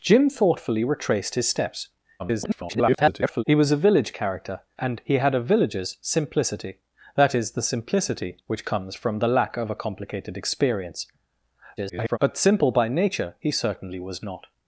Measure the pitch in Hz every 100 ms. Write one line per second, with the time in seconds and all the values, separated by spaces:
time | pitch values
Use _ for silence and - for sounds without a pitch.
0 | - 233 285 - 190 156 - 110 123 147
1 | - 107 - 123 120 - 101 - - _
2 | _ _ 90 110 - - 90 113 120 127
3 | 151 - 127 - 113 147 147 147 196 185
4 | 107 - 101 92 - 92 _ - 127 117
5 | - 135 139 131 120 160 131 101 92 -
6 | - 165 151 156 127 104 98 - _ _
7 | - - 139 123 110 - - 120 - 196
8 | - 113 92 - - 110 - 107 95 -
9 | 120 107 117 127 - - 110 104 110 95
10 | 101 101 95 95 - - 135 107 87 -
11 | - _ _ _ _ _ - - 98 -
12 | 113 113 139 - 190 208 135 120 113 139
13 | 202 - 87 - 147 - 110 98 95 92
14 | 92 92 104 92 - _